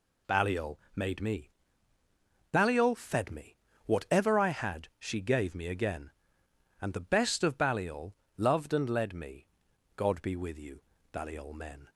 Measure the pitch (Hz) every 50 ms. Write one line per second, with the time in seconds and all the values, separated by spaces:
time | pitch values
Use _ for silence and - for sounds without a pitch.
0 | _ _ _ _ _ - 98 98 101 101 92 85 80 76 73 _ _ _ - 101
1 | 95 95 95 - 98 110 107 85 73 _ _ _ _ _ _ _ _ _ _ _
2 | _ _ _ _ _ _ _ _ _ _ - 170 196 233 247 240 233 247 240 -
3 | - - - 123 95 85 82 73 - - _ _ _ _ _ _ _ - 107 101
4 | - _ 170 190 202 220 214 208 196 185 151 - - 101 85 80 85 - _ _
5 | - - - 107 95 95 131 131 104 87 82 87 82 87 92 90 110 104 87 73
6 | 71 69 _ _ _ _ _ _ _ _ _ _ _ _ _ _ 92 101 90 104
7 | 87 _ 180 208 240 220 - - - 165 131 - 147 139 123 104 92 85 76 73
8 | 78 98 - _ _ _ _ - 104 123 147 165 147 147 151 151 143 117 117 117
9 | 113 101 90 85 78 69 67 69 _ _ _ _ _ _ _ _ _ _ _ -
10 | 101 101 95 82 - 98 92 87 90 85 80 78 73 71 67 69 _ _ _ _
11 | _ _ - 78 76 78 78 73 71 73 76 78 78 76 71 71 69 - _